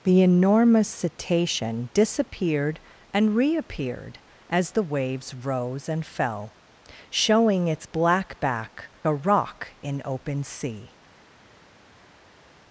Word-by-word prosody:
The 185 Hz, -1 st, +6 dB
enormous 205 Hz, +5 st, +6 dB
cetacean 150 Hz, -10 st, -2 dB
disappeared 165 Hz, -, 0 dB, 0.3 s
and 210 Hz, +1 st, +3 dB
reappeared 250 Hz, -, -2 dB, 0.3 s
as 175 Hz, 0 st, +1 dB
the 220 Hz, -, +1 dB
waves 135 Hz, -5 st, -4 dB
rose 130 Hz, +1 st, -5 dB
and 160 Hz, 0 st, -3 dB
fell, 110 Hz, -7 st, -5 dB, 0.6 s
showing 215 Hz, -5 st, +4 dB
its 155 Hz, -2 st, -3 dB
black 170 Hz, +3 st, 0 dB
back 120 Hz, -6 st, -4 dB, 0.2 s
a 155 Hz, -1 st, +2 dB
rock 200 Hz, +8 st, 0 dB
in 140 Hz, -1 st, -6 dB
open 140 Hz, +1 st, -5 dB
sea. 120 Hz, -6 st, -8 dB
160 Hz, 100 wpm, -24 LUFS, 135-195 Hz, 0.6 s, The